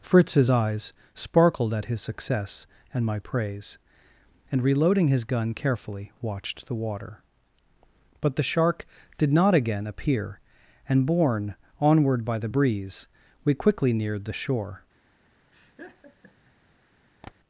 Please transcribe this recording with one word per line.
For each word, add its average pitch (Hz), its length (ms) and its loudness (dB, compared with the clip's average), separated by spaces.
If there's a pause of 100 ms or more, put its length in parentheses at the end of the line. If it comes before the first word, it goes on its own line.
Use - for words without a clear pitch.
Fritz's 147 500 4
eyes 107 440 0 (200)
sparkled 160 600 2
at 107 140 -4
his 117 140 -4
success - 680 -6 (280)
and 120 100 0
my 107 140 -2
praise, 104 600 -6 (720)
and 127 100 0
reloading 151 460 4
his 131 160 2
gun 113 300 -2
carefully 107 680 -4
watched - 460 -8
the 127 80 -6
water. 110 480 -8 (960)
But 143 160 0
the 143 60 0
shark 165 440 0 (300)
did 143 160 2
not 185 220 4
again 110 320 0
appear, 104 520 -4 (480)
and, 131 200 2
borne 123 480 0 (260)
onward 143 460 4
by 113 120 -2
the 110 100 -4
breeze, 104 600 -2 (380)
we 147 100 2
quickly 143 380 2
neared 107 320 -4
the 107 80 -8
shore. 101 500 -6 (2750)